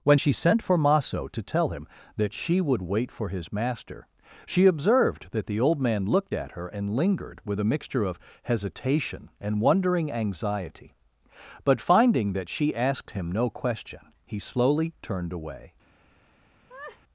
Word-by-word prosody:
When 145 0 +8
she 145 0 +3
sent 190 - +3
for 180 - +3
Maso 150 -2 +2
to - - -7
tell - - 0
him - - -9 0.3
that 105 -1 -1
she 175 +2 0
would 135 - +1
wait 100 +7 -2
for 110 -4 -6
his 90 -3 -7
master, 115 +3 -5 0.4
she 185 +1 +3
observed 190 - +4
that 110 -2 -3
the 105 0 -3
old 145 +4 +3
man 110 -6 +1
looked 195 - +1
at - - -4
her 90 +1 -8
and 100 +2 -5
lingered 180 +8 -1
with 105 -1 -3
a 105 - 0
mixture 130 0 -1
of 90 -3 -3 0.2
hesitation 120 +6 -2
and 105 +1 -2
wondering 180 -4 +3
anxiety; 105 -3 -4 0.7
but 135 -1 +4
finding 175 - +5
that 95 -2 -5
she 150 0 0
asked 130 +2 -2
him 90 -4 -5
no 115 +6 +1
question, 120 -1 -5 0.2
he 105 - -8
slowly 145 +10 +1
turned 90 -4 -5
away. 80 -3 -10
120 Hz, 160 wpm, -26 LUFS, 100-155 Hz, 0.7 s, When